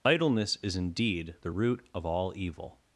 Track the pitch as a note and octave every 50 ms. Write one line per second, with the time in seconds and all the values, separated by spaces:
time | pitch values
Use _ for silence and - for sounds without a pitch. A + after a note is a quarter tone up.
0 | _ C3 D#3+ E3 E3 D3+ B2 A2 G#2+ G2+ - - - G2+ F2+ F#2 F2+ F2+ E2+ -
1 | A#2 A2+ F#2 E2+ E2 D#2+ E2+ _ - F2 E2+ F#2+ A2+ A#2+ B2 B2 - _ - F2+
2 | D#2+ E2 E2 F2+ F#2 F#2 - F#2+ F#2+ F2 E2 - - - - _ _ _ _